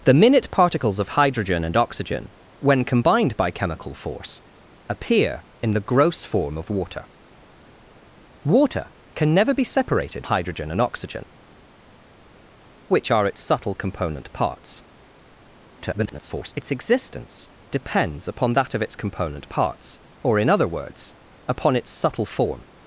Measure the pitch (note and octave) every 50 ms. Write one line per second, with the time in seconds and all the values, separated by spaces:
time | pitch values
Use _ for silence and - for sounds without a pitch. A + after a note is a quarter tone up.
0 | - C#3+ C3 D3 G3+ B3 C#4 C4 - - - - F3+ F3 - D#3 - A2 F#2+ G2+
1 | G2 - - D3+ C#3+ C#3+ B2+ A#2 G2+ G2 F2+ E2+ E2 E2 E2 A2+ A#2 - - -
2 | - - - B1+ - - - - - - - - - C#3 C#3 C3 B2 - C3 A#2+
3 | A#2 E3 G3 A#3+ A3+ C#3 A2 - F#2+ F2 - - G2+ F2 D#2+ - - C#2 C2+ -
4 | - D#2+ C2 B1 - - - - - - - - - - - - - - A2 -
5 | - - A#3 G#3+ C3 E2 B1+ - - - - - - A2+ G#2 G#2+ G#2 - B2+ C3
6 | D3 F3 E3+ - - - - G2+ D#2 C#2+ D2+ D#2+ E2 - G#2 G2 F2 - - -
7 | - - - - - - - - - - - - - - - - - - - -
8 | - - - - - - - - - C#3 F3 C4 D4 - - E2+ - - - -
9 | - - - - D3+ D3+ D#3 F#3 A3 B3 C4 C4+ B3+ - - C4 C4 - C3+ F#2+
10 | C2+ - - B1 - - A2+ F#2+ F2 F2+ E2 - D2+ D#2 E2 F#2+ B2 - - -
11 | - - - - - - - - - - - - - - - - - - - -
12 | - - - - - - - - - - - - - - - - - - F#3+ -
13 | - - B2 G#2+ G2+ G2 - - - - D#3 B2 - G#2+ G2 - - F#2+ - -
14 | F#2 E2 D2+ C#2 - - - - B2 D#2 B1+ - - - - - - - - -
15 | - - - - - - - - - - - - - - - - - - - G#2
16 | G#2+ - - C2+ - - - D2 - - - - - - C3+ B2+ - - A#3 C4
17 | - - - C3 A#2 - - - - - - - - - - C3+ - - - G3+
18 | C#3 F2 D2 - - - - - C3 A#2+ A#2+ C#3 C3 - - G#2+ A2 - - -
19 | - G2+ - - F#2 D#2 C#2+ C#2+ - - - D3+ A#2+ D2 - - - - - -
20 | - - - - - C3+ A2 G#2 G#2+ C#3 G3 G3 C#3 F2+ E2 D2+ C2+ - - -
21 | - - - - - - - - - - B2+ - - D#3 B2+ A#2+ - - - -
22 | - D3+ - - G#2+ - - - B2 - - A#2+ - - - - -